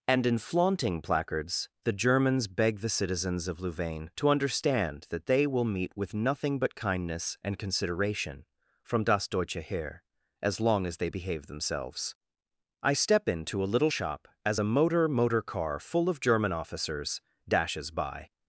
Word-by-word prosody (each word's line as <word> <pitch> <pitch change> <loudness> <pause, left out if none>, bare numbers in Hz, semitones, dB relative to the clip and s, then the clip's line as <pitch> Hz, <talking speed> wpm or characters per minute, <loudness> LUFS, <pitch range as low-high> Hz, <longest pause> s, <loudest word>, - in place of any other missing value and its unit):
And 130 -1 +4
in 120 -1 +4
flaunting 175 - +1
placards 80 +3 -1
the - - +1
Germans 130 +3 +4
beg 105 +3 +1
the 115 0 0
citizens 90 -2 -1
of 90 -2 -5
Louvain 80 -3 -5
to 145 - +3
understand 130 - +1
that 85 -1 -6
they 135 +3 +4
will 125 -3 +1
meet 95 -5 -2
with 100 -2 -5
nothing 135 +5 0
but - - 0
kindness 90 -5 -2
and 100 +1 -3
consideration 95 -5 -2 0.4
from - - 0
Das - - +3
Deutsche - - -2
Heer, - - -6 0.4
as 100 -1 0
long 110 -4 +3
as 85 -1 -5
they 85 - -1
behave 85 -5 -5
themselves. 75 0 -4 0.7
I 140 - +4
step 210 +8 +4
into 85 +4 -2
a 95 - -2
little 150 +6 +4
shop 155 - -2 0.2
as 105 +1 +1
a 105 - +2
motor 160 +9 +4
motor 120 -4 +3
car 75 -7 -4
full 170 - 0
of 165 -6 -2
German 110 -6 +4
officers 80 -2 -4 0.3
dashes - - +1
by. - - -5
105 Hz, 160 wpm, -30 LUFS, 90-130 Hz, 0.7 s, And